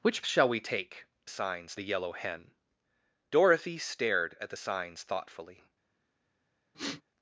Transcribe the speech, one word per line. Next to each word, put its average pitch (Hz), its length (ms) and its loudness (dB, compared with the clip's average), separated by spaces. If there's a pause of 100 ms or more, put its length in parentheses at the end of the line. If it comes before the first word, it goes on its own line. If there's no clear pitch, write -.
"Which - 240 2
shall 143 220 6
we 117 140 0
take?" - 440 -6 (240)
signs 90 480 -6
the 101 80 -8
Yellow 92 300 -2
Hen. 87 420 -8 (760)
Dorothy 170 480 6
stared 98 640 0
at 107 80 -10
the 101 80 -10
signs 92 460 -6
thoughtfully. - 680 -8 (1500)